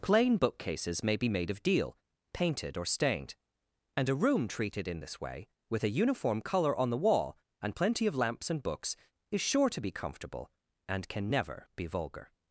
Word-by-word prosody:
Plain 225 +4 +6
bookcases 85 - -1
may 110 -1 +3
be 120 +2 +1
made 90 -3 0
of 100 +1 -8
deal, - - +2 0.4
painted 170 -5 -1
or 85 -1 -4
stained; 70 -5 +1 0.6
and 135 0 +2
a 135 - +4
room 255 - +3
treated 105 -3 -3
in 85 -2 -4
this - - -10
way, - - -9 0.2
with 115 -1 -1
a 110 - +4
uniform 185 - +2
color 170 - +2
on 130 -1 +1
the 120 - -1
wall, - - +4 0.2
and 105 -1 -3
plenty 220 +5 +2
of 210 - 0
lamps 120 +1 0
and 160 -5 -2
books, - - -2 0.3
is 205 -2 0
sure 275 -1 +5
to - - -5
be 100 - -3
comfortable - - -8 0.4
and 95 0 -3
can 105 -1 -3
never - - -1
be 85 - -4
vulgar. - - -6
120 Hz, 190 wpm, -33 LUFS, -, 0.6 s, Plain